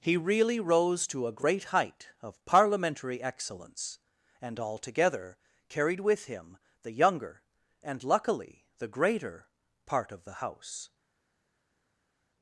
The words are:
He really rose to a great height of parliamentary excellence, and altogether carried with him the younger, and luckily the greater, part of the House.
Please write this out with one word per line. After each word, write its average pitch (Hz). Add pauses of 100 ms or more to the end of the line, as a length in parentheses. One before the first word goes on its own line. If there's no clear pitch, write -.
He 170
really 220
rose 175
to 127
a 113
great 156
height 139 (140)
of 107
parliamentary 175
excellence, - (420)
and 117
altogether 110 (320)
carried 165
with 202
him 92 (280)
the 113
younger, 135 (420)
and 135
luckily 151 (120)
the 117
greater, 127 (380)
part 127
of 98
the 98
House. - (1500)